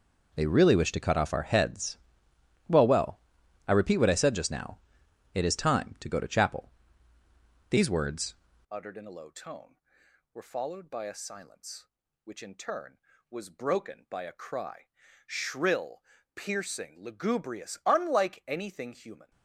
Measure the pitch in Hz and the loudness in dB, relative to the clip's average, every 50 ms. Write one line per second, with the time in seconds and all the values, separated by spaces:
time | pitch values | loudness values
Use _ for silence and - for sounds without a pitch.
0 | _ _ _ _ _ _ _ 78 78 76 82 135 185 175 117 85 80 - - 80 | _ _ _ _ _ _ _ 0 2 4 6 6 8 8 8 6 4 2 -2 -2
1 | - 87 80 80 78 - - - - - - 107 80 60 58 - - - - - | 0 2 2 2 2 0 -2 -4 -2 2 2 2 4 2 -2 -8 -10 -10 -10 -12
2 | _ _ _ _ _ _ _ _ _ _ _ _ _ - 170 156 120 113 131 104 | _ _ _ _ _ _ _ _ _ _ _ _ _ 6 6 8 8 8 6 4
3 | - - - _ _ _ _ _ _ _ _ _ _ - 101 101 95 - 208 190 | 4 -2 -6 _ _ _ _ _ _ _ _ _ _ 4 4 4 6 4 4 4
4 | 120 95 87 - - 143 120 90 78 - 80 60 - - - _ _ _ _ _ | 6 4 4 4 4 2 2 2 -2 -2 -4 -4 -6 -10 -14 _ _ _ _ _
5 | _ _ _ _ _ _ _ 95 87 87 - - - 156 143 - - - - _ | _ _ _ _ _ _ _ 0 2 2 0 2 0 2 2 2 -2 -6 -14 _
6 | - 80 87 80 - - - 113 104 - - - - - _ _ _ _ _ _ | -8 -4 -4 -4 -4 0 2 2 2 2 0 -8 -12 -14 _ _ _ _ _ _
7 | _ _ _ _ _ _ _ _ _ _ _ _ _ _ - 202 208 135 90 80 | _ _ _ _ _ _ _ _ _ _ _ _ _ _ 2 2 4 4 2 0
8 | 73 71 76 82 - - - _ _ _ _ _ _ _ 104 104 - 107 95 107 | 0 -2 -4 -6 -8 -10 -10 _ _ _ _ _ _ _ -12 -12 -12 -12 -14 -14
9 | 104 107 90 85 78 78 _ - - 165 147 80 - _ _ _ _ _ _ _ | -16 -14 -16 -16 -16 -18 _ -18 -16 -14 -16 -16 -16 _ _ _ _ _ _ _
10 | _ _ _ _ _ _ _ 117 - - - 127 127 147 175 190 185 147 127 117 | _ _ _ _ _ _ _ -18 -18 -8 -6 -6 -6 -6 -8 -12 -14 _ -8 -8
11 | 107 104 104 - - - 107 101 90 64 53 _ - - - - _ _ _ _ | -6 -8 -8 -10 -12 -12 -14 -16 -18 -20 -20 _ -16 -16 -16 -16 _ _ _ _
12 | _ _ _ _ _ 110 107 - 113 98 95 - - - 202 110 69 65 67 _ | _ _ _ _ _ -18 -14 -14 -14 -14 -14 -12 -10 -8 -8 -8 -10 -14 _ _
13 | _ _ _ _ _ _ 120 120 107 92 85 - 120 139 170 196 - - - - | _ _ _ _ _ _ -12 -12 -12 -12 -14 -6 -2 0 0 0 -2 -8 -16 -16
14 | 60 _ - 92 90 85 - - - - - 127 101 71 - - _ _ _ _ | _ _ -10 -8 -8 -10 -12 -14 -12 -8 -8 -8 -8 -8 -12 -16 _ _ _ _
15 | - - - _ _ - - - - - - 131 156 190 170 110 82 69 58 _ | -20 -20 -20 _ _ -10 -8 -8 -6 -6 -4 -2 0 2 2 0 -2 -10 -16 _
16 | _ _ _ _ _ _ _ - - 202 202 202 190 - - - 95 73 76 85 | _ _ _ _ _ _ _ -12 -8 -6 -6 -6 -6 -8 -10 -10 -10 -12 -14 -14
17 | 95 120 110 104 - 214 240 220 151 131 120 101 82 - - - _ 190 269 330 | -14 -14 -12 -4 -2 -2 -2 -2 -2 -6 -8 -8 -10 -12 -14 -2 _ 2 2 2
18 | 359 339 277 208 196 185 - - _ - 143 165 202 202 - - 123 120 117 - | 2 2 2 2 2 0 -2 -12 _ -6 -6 -6 -6 -10 -10 -10 -12 -12 -12 -16
19 | - 117 101 - - _ _ _ | -18 -18 -18 -18 -20 _ _ _